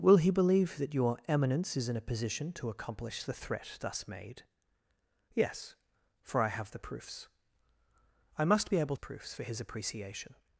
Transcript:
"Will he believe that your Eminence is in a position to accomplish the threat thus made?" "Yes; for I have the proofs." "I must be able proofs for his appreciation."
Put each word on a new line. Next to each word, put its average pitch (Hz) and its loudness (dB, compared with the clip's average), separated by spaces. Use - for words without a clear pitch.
"Will 190 10
he 170 6
believe 185 4
that 147 -2
your 120 4
Eminence 147 2
is 120 -2
in 120 -2
a 113 -4
position 120 -4
to 117 -4
accomplish - -8
the - -6
threat - -8
thus - -6
made?" 98 -12
"Yes; - -2
for - 0
I 110 4
have 107 -6
the - -12
proofs." - -12
"I 151 0
must 202 2
be 190 2
able 143 0
proofs - -10
for - -10
his 110 -6
appreciation." 104 -8